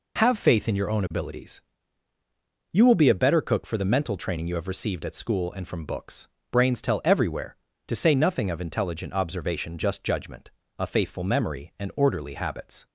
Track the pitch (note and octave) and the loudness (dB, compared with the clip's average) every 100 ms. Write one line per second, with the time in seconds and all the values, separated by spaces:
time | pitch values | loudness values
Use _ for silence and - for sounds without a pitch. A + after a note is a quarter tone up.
0 | _ - A#3 A#3 - A2+ - G2 F#2+ A2 | _ 0 2 4 4 4 2 -2 0 0
1 | F#2+ F#2 D2+ - - - _ _ _ _ | 0 -2 -4 -8 -12 -14 _ _ _ _
2 | _ _ _ _ _ _ _ E3+ B3 F#3+ | _ _ _ _ _ _ _ 4 6 8
3 | C#3 F#2+ B2+ D#3+ - G#2+ - G#2 F#2+ B2+ | 6 6 4 4 2 -2 0 0 2 2
4 | C#3 F#2+ - E2 E2+ E2+ F2 F#2 G#2+ F2 | 0 -4 -2 -2 -2 -2 -2 -2 -2 -2
5 | E2 - - G2 F2 F#2+ F2 E2+ D2+ C#2+ | -4 -6 -2 0 0 -4 -6 -6 -4 -6
6 | - - - _ _ B2 B2+ B2 - G#2+ | -6 -8 -10 _ _ 0 2 0 0 0
7 | - F#3 G2 D2+ - _ _ _ - A#2+ | 2 2 2 -2 -8 _ _ _ -4 2
8 | E3 C3+ D#3+ - G2 E2 F2 - F#2 D#2+ | 4 4 2 0 -2 -2 -4 -2 -4 -4
9 | F2 F#2+ F2+ F2+ D#2+ E2 E2 E2 G2+ - | -4 -2 -2 -2 -4 -4 -6 -2 -2 -2
10 | - D#2+ D2+ B1 - _ _ - F#2+ A2+ | -2 -4 -4 -16 -18 _ _ -6 -2 0
11 | F#2+ - F2+ B2+ F#2+ C#2 D2 - G2+ - | -2 -4 -2 0 0 -6 -10 -8 -8 0
12 | C#3 F#2 C#2+ C#2 E2+ - - - - | 0 0 -6 -6 -6 -6 -10 -12 -10